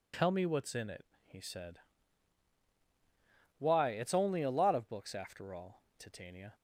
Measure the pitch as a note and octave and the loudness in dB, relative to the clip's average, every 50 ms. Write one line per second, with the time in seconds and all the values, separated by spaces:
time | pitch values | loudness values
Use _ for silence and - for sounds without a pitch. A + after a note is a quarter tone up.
0 | _ _ - - E3 F3+ F#3+ F#3+ F#3 E3+ D#3 C#3+ - - - A#2+ A2 G2+ F2+ - | _ _ 0 2 2 4 4 2 2 2 0 0 -2 -2 -4 -4 -4 -4 -8 -12
1 | - _ _ _ _ _ - F#2+ - - - F#2+ F2 E2+ F2 - _ _ _ _ | -14 _ _ _ _ _ -16 -12 -12 -10 -8 -8 -10 -10 -12 -16 _ _ _ _
2 | _ _ _ _ _ _ _ _ _ _ _ _ _ _ _ _ _ _ _ _ | _ _ _ _ _ _ _ _ _ _ _ _ _ _ _ _ _ _ _ _
3 | _ _ _ _ _ _ _ _ _ _ _ _ C3+ D#3 E3 E3 D3 B2+ G#2+ G#2 | _ _ _ _ _ _ _ _ _ _ _ _ 2 4 6 6 4 4 2 -2
4 | B2 - - F3+ G3 G3 F#3+ E3+ D3 C3+ B2+ C#3+ F3+ G3+ E3+ B2 A2 _ A2+ G2+ | -2 2 2 2 4 4 2 2 0 2 2 4 4 6 4 4 0 _ -10 -10
5 | - - - G2 F#2 - - - G2+ G2 F#2 F2 F2+ F#2+ G#2+ - _ _ _ _ | -8 -8 -8 -8 -10 -10 -12 -12 -10 -10 -10 -10 -12 -14 -18 -20 _ _ _ _
6 | - G#2 - - F#2+ F2+ F2+ F#2 F#2+ G#2 - _ | -20 -18 -16 -14 -14 -14 -12 -12 -14 -14 -14 _